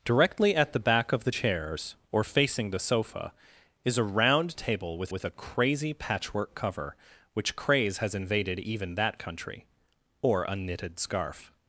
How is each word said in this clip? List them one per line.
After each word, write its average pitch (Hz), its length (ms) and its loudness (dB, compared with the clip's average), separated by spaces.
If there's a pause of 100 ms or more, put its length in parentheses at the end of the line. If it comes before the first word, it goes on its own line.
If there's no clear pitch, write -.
Directly 185 520 4
at 151 180 4
the 123 60 0
back 113 320 4
of 127 140 0
the 123 60 2
chairs, 80 680 -2 (160)
or 107 100 4
facing 123 480 0
the 92 80 -2
sofa, - 540 -2 (520)
is 123 140 2
a 117 60 2
round 131 520 4
table 90 400 -4
with 92 160 -4
with 95 160 -6
a 90 60 -4
"crazy" 143 640 -2
patchwork - 600 -4
cover 78 420 -6 (380)
which - 200 -2
craze 120 440 2
has 104 160 -2
invaded 95 440 0
even 95 380 -6
that 104 220 -2
country - 480 -12 (540)
or 98 240 2
a 98 120 -4
knitted 90 420 -6
scarf. - 540 -6 (160)